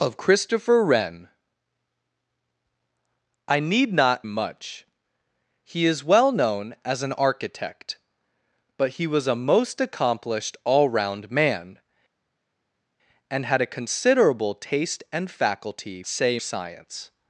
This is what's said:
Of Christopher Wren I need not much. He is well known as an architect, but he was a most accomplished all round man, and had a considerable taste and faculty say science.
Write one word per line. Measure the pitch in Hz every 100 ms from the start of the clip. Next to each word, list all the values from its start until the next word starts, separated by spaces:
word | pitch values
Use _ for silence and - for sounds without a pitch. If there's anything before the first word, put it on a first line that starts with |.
Of | 143 110
Christopher | - 202 - 226 - 240
Wren | 190 117 90 85 90 _ _ _ _ _ _ _ _ _ _ _ _ _ _ _ _ _ _ _ _ _ -
I | 147
need | 156 220 262
not | 170 131 123
much. | 107 107 98 - - - _ _ _ _ _ _ _ _
He | _ 170 165
is | 151
well | 143 208 269
known | 226 117 101 104 -
as | 123 131
an | 135
architect, | 135 139 - 107 - 87 - - - _ _ _ _ _ _ _ -
but | 131 123
he | 165
was | 151 131
a |
most | 120 127 196 247 -
accomplished | 262 - 127 117 120 110 - - 123
all | 139 143
round | 113 101 101 95
man, | 127 151 95 90 92 _ _ _ _ _ _ _ _ _ _ _ _ _ _ _
and | 135
had | 123 131
a | 127
considerable | - 117 - 247 262 185 117 107
taste | 101 - 143 170 - -
and | 165 185
faculty | - 110 98 107 - 107 92 90
say | - 127 120
science. | - 101 87 85 82 - - _